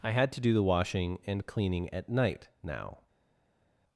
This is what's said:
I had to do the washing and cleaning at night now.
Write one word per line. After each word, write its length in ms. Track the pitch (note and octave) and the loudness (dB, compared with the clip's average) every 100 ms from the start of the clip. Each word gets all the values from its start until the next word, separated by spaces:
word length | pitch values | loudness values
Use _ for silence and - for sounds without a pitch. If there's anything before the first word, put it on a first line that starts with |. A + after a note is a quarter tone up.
I 80 | A2+ | 0
had 200 | A#2 C3+ | 2 2
to 80 | - | 2
do 120 | A#2+ | 2
the 100 | A2 | 4
washing 560 | F#2+ F2 F2+ G2+ F2 F2+ - | 4 4 2 0 -2 -4 -4
and 180 | G2+ | -4
cleaning 460 | - - G2 F2 F2 | -4 -2 0 0 -2
at 160 | F#2 - | -6 -4
night 400 | A#2+ A#2 - - _ | 0 0 -2 -14 _
now. 380 | E2 B1 G1+ - _ _ _ _ _ _ _ _ _ | -8 -8 -8 -14 _ _ _ _ _ _ _ _ _